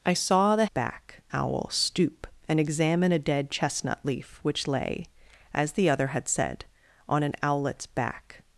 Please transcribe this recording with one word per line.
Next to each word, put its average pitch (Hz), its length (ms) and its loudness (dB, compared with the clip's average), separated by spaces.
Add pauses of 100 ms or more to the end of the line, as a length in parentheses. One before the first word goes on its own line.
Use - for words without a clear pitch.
I 180 80 4
saw 196 420 4
the 220 100 2
back - 680 -6
owl 135 380 -2
stoop - 560 0 (220)
and 156 120 2
examine 160 520 2
a 170 60 2
dead 143 320 0
chestnut - 540 -2
leaf 131 380 -6
which - 260 -2
lay, - 400 -2 (440)
as 151 200 -2
the 185 180 4
other 135 180 2
had 131 200 -4
said, - 360 -2 (440)
on 147 140 2
an 143 200 -2
owlet's 143 440 -2
back. - 580 -6 (140)